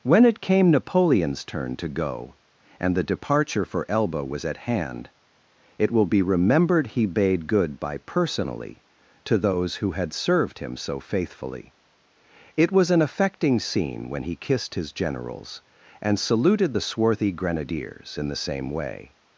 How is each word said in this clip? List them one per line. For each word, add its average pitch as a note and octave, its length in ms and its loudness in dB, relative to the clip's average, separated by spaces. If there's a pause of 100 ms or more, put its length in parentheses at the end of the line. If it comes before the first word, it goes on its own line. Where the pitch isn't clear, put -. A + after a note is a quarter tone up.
When F#3+ 220 6
it A3+ 160 4
came F#3 300 4
Napoleon's C3 720 2
turn C2 320 -6
to E2+ 100 -6
go C2+ 480 -6 (440)
and F2+ 180 0
the F2+ 60 2
departure A2 640 0
for - 220 -4
Elba E2+ 380 0
was C#2 180 -8
at D2+ 220 -6
hand, C2+ 460 -4 (640)
it G#2+ 140 2
will A2 160 4
be G2 160 2
remembered B2+ 640 2
he A2+ 180 0
bade F#2+ 400 0
good E2 340 0
by D2 180 -6
personally C#2+ 840 -4 (440)
to A2+ 120 2
those F2+ 380 0
who G2+ 160 -2
had E2+ 220 -4
served - 440 0
him B1+ 180 -8
so C#2+ 240 -6
faithfully. C2 760 -6 (840)
It E3 140 4
was F#3 180 4
an E3+ 140 6
affecting D3 560 0
scene B1 500 -4
when C2+ 140 -6
he D#2+ 120 -4
kissed - 380 -4
his E2 180 -6
generals B1 680 -6 (400)
and G#2 180 2
saluted D#3 540 2
the G#2 100 -2
swarthy A2 520 0
grenadiers D#2+ 840 -6
in D2 120 -4
the C#2+ 80 -4
same C2+ 340 -6
way. C2 460 -8 (200)